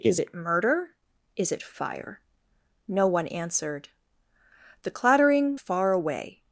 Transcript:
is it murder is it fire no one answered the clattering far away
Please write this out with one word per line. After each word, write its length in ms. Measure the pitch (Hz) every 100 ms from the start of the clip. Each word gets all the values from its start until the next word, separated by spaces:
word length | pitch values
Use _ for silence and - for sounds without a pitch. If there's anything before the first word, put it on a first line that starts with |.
is 160 | 226 180
it 160 | 190
murder 580 | 175 165 170 220 320 349 _ _ _ _
is 160 | - 190
it 100 | -
fire 600 | - - - - - 202 _ _ _ _ _ _ -
no 220 | 190 190
one 180 | 175 160
answered 640 | 170 170 - 156 143 - _ _ _ _ _ _ _ - _
the 80 | 185
clattering 720 | - 247 277 285 285 285
far 380 | 277 - 180 190
away 500 | 185 156 135 - - _